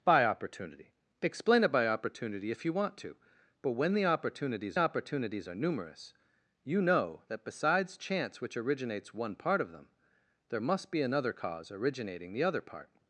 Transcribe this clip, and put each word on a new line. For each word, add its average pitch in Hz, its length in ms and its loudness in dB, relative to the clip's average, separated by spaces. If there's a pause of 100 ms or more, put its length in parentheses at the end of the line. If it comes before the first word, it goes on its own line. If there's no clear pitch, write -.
By 151 200 8
opportunity? 90 680 -4 (280)
Explain 220 420 4
it 170 80 4
by 123 160 4
opportunity 107 640 -2
if 113 160 -6
you 165 80 0
want 196 240 -2
to; 78 200 -12 (440)
but 131 120 0
when 147 200 2
the 202 140 2
opportunities 123 720 0
opportunities 120 720 -2
are 87 60 -8
numerous, 107 580 -4 (500)
you 180 180 0
know 147 460 2
that 113 160 -8
besides 175 540 0
chance 170 440 -4
which 120 140 -6
originates 120 580 -2
one 107 220 -6
part 175 260 0
of 90 120 -4
them, 76 160 -18 (580)
there 113 140 -2
must 170 280 0
be 160 120 0
another 127 320 0
cause 85 400 -8
originating 98 580 -4
the 123 140 -2
other 170 160 -2
part. - 280 -16 (200)